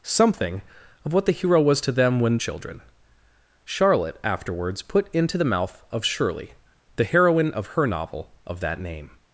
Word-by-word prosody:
Something 100 - +1 0.4
of 155 - -5
what 195 +1 +3
the 195 - +4
hero 180 -2 +3
was 145 -2 +4
to 140 - -1
them 125 -1 +3
when 115 0 +2
children, 115 - -7 0.8
Charlotte - - +1
afterwards 90 +2 -4
put 200 - -1
into 165 +2 0
the 170 - +1
mouth 90 -7 -2
of - - -5
Shirley, - - -2 0.4
the 120 - +2
heroine 165 +1 +4
of 105 -2 -7
her - - 0
novel - - -7
of 85 0 -10
that 85 +3 -4
name. 80 -5 -12
130 Hz, 165 wpm, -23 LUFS, -, 0.8 s, the